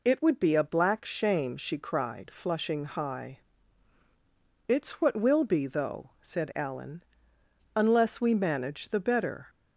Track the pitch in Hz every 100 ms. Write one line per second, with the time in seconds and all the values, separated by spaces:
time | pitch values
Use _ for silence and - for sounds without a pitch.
0 | 247 254 320 262 170 151 151 165 180 214
1 | - - 214 180 127 131 - 147 - 156
2 | 120 107 92 - 175 165 - 151 147 -
3 | 147 127 123 135 _ _ _ _ _ _
4 | _ _ _ _ _ _ - 269 - -
5 | 311 220 233 302 262 160 139 147 131 -
6 | - _ - 180 156 - 139 131 131 160
7 | _ _ _ _ _ _ _ 214 220 233
8 | 226 - 233 220 185 139 127 147 - 208
9 | 185 240 175 - 127 _ _